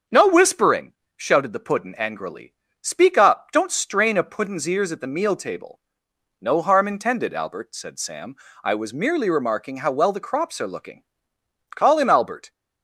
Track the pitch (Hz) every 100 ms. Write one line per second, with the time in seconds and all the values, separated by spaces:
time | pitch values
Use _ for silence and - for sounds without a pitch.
0 | _ 240 392 349 370 - 190 95 67 _
1 | _ _ - 151 131 107 - 135 92 90
2 | 110 101 92 67 60 _ _ _ - -
3 | 359 254 190 - _ 302 370 - - 202
4 | 220 202 - - 196 185 147 190 190 160
5 | 131 147 208 185 127 87 - - _ _
6 | _ _ _ _ 104 160 165 190 202 202
7 | 226 247 110 78 80 90 - - 82 69
8 | - 76 95 139 - - 95 107 110 127
9 | 240 339 214 156 120 107 - 131 147 135
10 | 180 196 - 277 330 - 104 85 - -
11 | _ _ _ _ _ _ _ - 240 311
12 | 247 147 95 80 - _ _ _